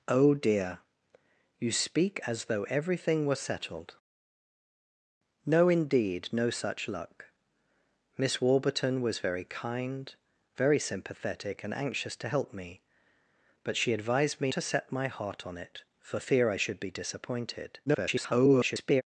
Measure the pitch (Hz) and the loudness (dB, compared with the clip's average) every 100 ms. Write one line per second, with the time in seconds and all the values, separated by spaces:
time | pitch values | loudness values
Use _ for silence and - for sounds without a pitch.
0 | - 127 143 143 113 104 92 87 _ _ | 2 6 6 6 4 2 0 -6 _ _
1 | _ _ _ _ _ _ 117 110 - 151 | _ _ _ _ _ _ -2 -2 0 0
2 | 190 - - 117 - 107 101 135 165 175 | 0 -2 -6 -6 -2 -4 0 -2 -2 -2
3 | - 160 143 135 - 98 - 82 - - | 0 0 0 -2 -2 -6 -6 -10 -12 -20
4 | _ _ _ _ _ _ _ _ _ _ | _ _ _ _ _ _ _ _ _ _
5 | _ _ _ _ 147 160 180 170 147 135 | _ _ _ _ 2 6 6 4 4 2
6 | 104 90 - 117 120 - 104 - - 95 | 2 -2 -2 0 0 -2 -6 -6 -6 -8
7 | - _ - _ _ _ _ _ _ _ | -10 _ -20 _ _ _ _ _ _ _
8 | _ - 131 - 127 135 135 - 131 131 | _ -4 -2 2 4 4 2 0 -2 0
9 | 120 101 95 90 90 - 117 123 127 135 | 0 -2 -2 -4 -6 -8 -6 -4 -4 -8
10 | 135 - _ _ _ - 131 147 - 98 | -10 -18 _ _ _ 0 2 2 0 -6
11 | - - 107 90 101 - 104 113 139 107 | -8 -8 -6 -6 -6 -6 -6 -4 -4 -4
12 | - - 120 143 - 98 90 98 _ _ | -8 -8 -2 -2 -2 -10 -12 -16 _ _
13 | _ _ _ _ _ _ - 107 - 107 | _ _ _ _ _ _ -4 -2 0 0
14 | 110 127 147 - 131 151 - 143 - 131 | 2 2 2 0 -2 -2 -2 -2 -2 -4
15 | 131 - 101 - 92 87 90 - _ _ | -4 -4 -6 -6 -10 -12 -12 -16 _ _
16 | - 110 - 135 117 95 - 101 98 92 | -8 -8 0 2 4 2 -4 -4 -8 -6
17 | 87 95 - 120 117 - 78 - 135 143 | -8 -10 -6 -6 -6 -10 -14 -8 0 0
18 | 90 123 - 120 135 131 - 113 - 135 | 0 -2 0 4 6 6 4 -2 2 2
19 | - | 2